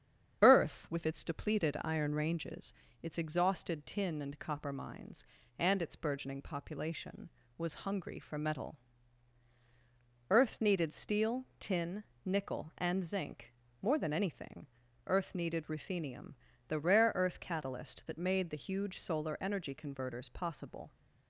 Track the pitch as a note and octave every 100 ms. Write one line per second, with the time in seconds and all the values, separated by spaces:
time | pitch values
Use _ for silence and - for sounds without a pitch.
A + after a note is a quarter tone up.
0 | _ _ _ _ A3+ A3+ C#3+ - - E3
1 | D#3+ - - - - G#3+ D3+ - D#3+ D#3+
2 | D3 D3 D3+ E3+ - - - - - _
3 | E3 - D#3+ E3 F3+ F#3 - D#3+ - -
4 | F#3+ D3+ C#3+ C#3+ - D3 C#3+ C3+ C3 -
5 | - - - - - - E3+ G3 E3 -
6 | D#3 C#3+ C#3 C#3 - D3 - D3+ D#3 D#3+
7 | - - - _ _ - E3 - G3 G3+
8 | - - - D3 D3+ D3+ C#2 - _ _
9 | _ _ _ _ _ _ _ _ _ _
10 | _ _ _ G#3+ C4 - G#3+ F#3+ D#3+ -
11 | - G#3 A3 B3+ B3+ _ - F3 E3+ G3
12 | - _ F#3 G3 G3 A2 D#3 - F3 F#3
13 | E3 G3 D3 - - _ _ _ G3 D4
14 | E3 D3+ G3 - - E3+ E3+ _ _ _
15 | - F#3+ F#3 F3+ E3+ E3 D#3+ D#3 - F3+
16 | D3 G#2+ - - - _ _ D#3 D#3+ G#3
17 | A3+ - F#3 - - E3 D3 C3 D3 -
18 | - - F3+ F#3+ F3 D3 - F#3+ G3+ -
19 | - D#3 D#3 D3+ G3 G3+ D#3+ C#3 D3 C3+
20 | B2+ A#2+ A#2+ - E3+ D#3 C3+ - D3+ _
21 | _ _